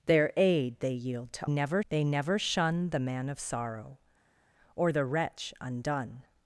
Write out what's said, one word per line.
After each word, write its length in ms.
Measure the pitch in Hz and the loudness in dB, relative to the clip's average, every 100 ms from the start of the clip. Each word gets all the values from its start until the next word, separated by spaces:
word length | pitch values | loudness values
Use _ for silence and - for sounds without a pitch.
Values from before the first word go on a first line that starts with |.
| - | 6
Their 260 | 160 151 | 4 4
aid 440 | - 190 170 123 117 | 4 4 4 0 -2
they 140 | 131 | -4
yield 380 | 123 123 120 123 | -2 -4 -6 -8
to 140 | - - | -6 -2
never; 340 | 147 143 185 214 | 0 2 0 0
they 160 | 156 | 0
never 340 | 147 143 143 208 | 2 2 0 0
shun 520 | - - 165 170 175 | 0 0 2 0 -2
The 100 | 156 | -2
man 280 | 127 127 131 | -2 -4 -6
of 120 | 139 | -8
sorrow, 580 | - 120 117 110 131 135 _ _ _ _ _ _ _ | -6 -4 -4 -8 -12 -18 _ _ _ _ _ _ _
or 180 | - 170 | 0 2
the 120 | 151 | 2
wretch 500 | 131 156 160 - - - | 2 0 0 -4 -12 -8
undone. 640 | 127 123 135 143 120 123 - _ | -6 -4 -2 -2 -4 -10 -20 _